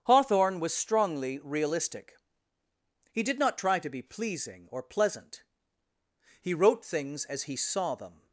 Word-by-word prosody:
Hawthorne 200 Hz, -8 st, +6 dB
was 165 Hz, 0 st, -2 dB
strongly 150 Hz, -12 st, 0 dB
realistic. 150 Hz, -, -3 dB, 1.0 s
He 225 Hz, -, 0 dB
did 270 Hz, +3 st, 0 dB
not 275 Hz, -3 st, +2 dB
try 190 Hz, 0 st, +3 dB
to 160 Hz, -4 st, -7 dB
be 135 Hz, -3 st, -9 dB
pleasing 155 Hz, -, -7 dB
or 130 Hz, -, -6 dB
pleasant. 210 Hz, +8 st, -2 dB, 1.0 s
He 180 Hz, -1 st, -2 dB
wrote 220 Hz, +7 st, +5 dB
things 145 Hz, 0 st, -4 dB
as 140 Hz, -1 st, -5 dB
he 140 Hz, -3 st, -8 dB
saw -, -, 0 dB
them. -, -, -17 dB
175 Hz, 145 wpm, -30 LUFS, 140-220 Hz, 1.0 s, Hawthorne